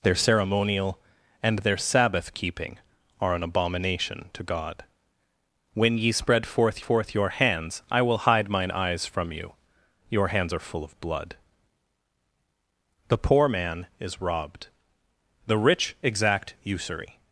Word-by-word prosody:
Their 90 Hz, -, +4 dB
ceremonial 100 Hz, -3 st, +2 dB, 0.4 s
and 110 Hz, -2 st, +2 dB
their 100 Hz, 0 st, +1 dB
Sabbath 95 Hz, -, +2 dB
keeping 90 Hz, 0 st, -6 dB, 0.4 s
are 90 Hz, -1 st, +1 dB
an 85 Hz, -, -4 dB
abomination 90 Hz, +2 st, -2 dB
to -, -, -10 dB
God. -, -, -6 dB, 0.9 s
"When 115 Hz, +1 st, +3 dB
ye 115 Hz, +1 st, +3 dB
spread 115 Hz, +1 st, +2 dB
forth 115 Hz, -2 st, +1 dB
forth 110 Hz, -2 st, -1 dB
your 100 Hz, -2 st, +1 dB
hands, 80 Hz, 0 st, +1 dB
I 120 Hz, -, +4 dB
will 120 Hz, -3 st, +2 dB
hide 110 Hz, -2 st, +4 dB
mine 95 Hz, -2 st, -1 dB
eyes 90 Hz, -3 st, -2 dB
from 85 Hz, -3 st, -4 dB
you. 85 Hz, +2 st, -10 dB, 0.5 s
Your 100 Hz, -4 st, +1 dB
hands 90 Hz, -4 st, -1 dB
are 80 Hz, -, -5 dB
full -, -, -7 dB
of -, -, -20 dB
blood." -, -, -6 dB, 1.7 s
The -, -, +3 dB
poor 145 Hz, +2 st, +5 dB
man 90 Hz, -, -3 dB
is -, -, -8 dB
robbed. -, -, -5 dB, 0.8 s
The 110 Hz, -1 st, +2 dB
rich 170 Hz, +11 st, +3 dB
exact 110 Hz, -4 st, +1 dB
usury. 100 Hz, -3 st, -7 dB
100 Hz, 140 wpm, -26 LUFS, 90-110 Hz, 1.7 s, poor